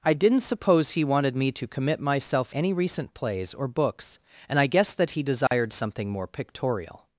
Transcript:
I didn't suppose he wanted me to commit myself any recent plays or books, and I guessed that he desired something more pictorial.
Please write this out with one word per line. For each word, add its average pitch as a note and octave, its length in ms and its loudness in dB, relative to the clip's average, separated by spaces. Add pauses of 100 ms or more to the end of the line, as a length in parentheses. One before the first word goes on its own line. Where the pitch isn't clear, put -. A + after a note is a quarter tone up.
I D#3+ 100 4
didn't G#3 260 4
suppose F3 520 2
he D#3+ 120 0
wanted C#3 320 2
me C3 160 2
to B2+ 160 -8
commit C#3 320 -2
myself C#3 560 -2
any F3+ 220 0
recent F3 400 -4
plays F#2+ 400 -4
or C3+ 120 -4
books, B2 520 -4 (280)
and C#3+ 120 0
I C#3+ 80 4
guessed F3 320 2
that E3+ 120 2
he D3+ 120 -4
desired B2 500 0
something G#2 380 -4
more F#2+ 160 -6
pictorial. - 800 -6 (120)